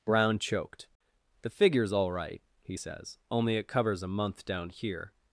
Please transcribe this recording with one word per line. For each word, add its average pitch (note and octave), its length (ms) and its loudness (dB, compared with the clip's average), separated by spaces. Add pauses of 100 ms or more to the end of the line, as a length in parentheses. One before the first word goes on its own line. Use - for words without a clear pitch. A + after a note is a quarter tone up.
Brown A2 340 4
choked. - 480 -6 (540)
"The A#2+ 80 -6
figure's B2+ 440 4
all G2 180 2
right," E2+ 300 -6 (220)
he F#2 140 -8
says, - 420 -12 (140)
"only A#2 260 2
it G#2+ 100 -4
covers G#2+ 360 0
a F#2 40 -6
month G2+ 380 -4
down F2+ 240 -6
here." F2+ 440 -8 (200)